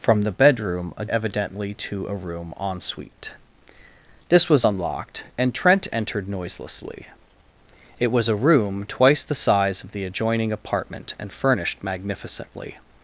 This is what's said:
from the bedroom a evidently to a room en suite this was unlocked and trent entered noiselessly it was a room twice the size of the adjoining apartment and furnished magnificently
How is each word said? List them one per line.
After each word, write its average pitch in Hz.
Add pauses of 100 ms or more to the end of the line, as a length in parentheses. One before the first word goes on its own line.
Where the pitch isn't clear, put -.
from 107
the 104
bedroom 98
a 107
evidently 104
to -
a 101
room 85 (100)
en 95
suite - (960)
this 175
was 127
unlocked 87 (160)
and 127
trent 190
entered 107
noiselessly - (920)
it 120
was 120
a 110
room 104
twice 139
the -
size 98
of 101
the 98
adjoining 110
apartment -
and 104
furnished 120
magnificently 95 (260)